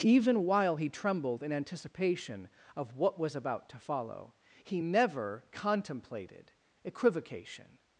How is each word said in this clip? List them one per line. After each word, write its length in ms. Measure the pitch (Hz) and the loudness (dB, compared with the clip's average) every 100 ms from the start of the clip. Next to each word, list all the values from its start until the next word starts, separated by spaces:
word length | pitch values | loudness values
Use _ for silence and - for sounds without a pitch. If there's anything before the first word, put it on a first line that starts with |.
Even 420 | 220 254 240 226 | 8 8 6 4
while 300 | 175 202 190 | 4 4 4
he 140 | 156 151 | 2 -2
trembled 540 | - 202 185 135 120 | 0 0 0 0 -2
in 80 | 147 | -2
anticipation 960 | 147 143 170 139 - 185 180 - 104 92 _ - | -4 -4 -8 -12 -2 0 0 -4 -12 -12 _ -14
of 200 | - 123 | -10 -8
what 240 | 127 180 180 | 0 0 0
was 160 | 156 | -4
about 340 | 139 131 110 - | -2 -4 -4 -8
to 80 | 120 | -16
follow, 580 | - 143 113 95 98 _ _ - | -6 -6 -6 -10 -16 _ _ -20
he 160 | - 180 | -6 -4
never 680 | 165 196 240 143 104 110 _ | 2 2 2 0 -6 -6 _
contemplated 1000 | - 208 208 196 131 - 113 92 90 - _ _ _ | -6 -2 -2 -2 -10 -8 -10 -10 -16 -20 _ _ _
equivocation. 960 | 185 - 240 165 - 90 87 - 95 - _ | -14 2 2 2 -8 -12 -12 -18 -18 -20 _